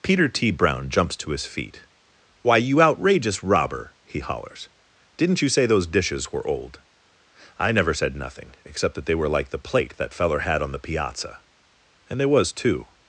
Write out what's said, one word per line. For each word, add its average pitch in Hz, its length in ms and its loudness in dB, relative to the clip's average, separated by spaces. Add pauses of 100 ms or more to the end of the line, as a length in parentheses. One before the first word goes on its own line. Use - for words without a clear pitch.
Peter 185 260 4
T. 117 240 0
Brown 69 380 0
jumps 82 280 0
to - 140 -8
his 71 140 -6
feet. - 400 -12 (560)
"Why, 120 160 4
you 135 240 4
outrageous 160 640 2
robber!" 69 500 0 (100)
he - 160 -8
hollers. - 500 -10 (480)
"Didn't 180 240 2
you 143 80 2
say 131 160 4
those 104 220 2
dishes 82 440 -2
were - 160 -6
old?" 65 320 -6 (800)
"I 98 120 0
never 95 220 2
said 67 240 -2
nothing, - 480 -12
except - 300 -4
that 69 120 -10
they 82 80 0
were 78 140 0
like 73 220 -2
the - 80 -8
plate - 400 -2
that 67 160 -6
feller 78 260 0
had 78 220 -2
on 69 100 -4
the 71 80 -8
piazza. 76 640 -8 (680)
And 127 120 -6
they 139 60 2
was, 135 260 4
too. 90 360 -2 (220)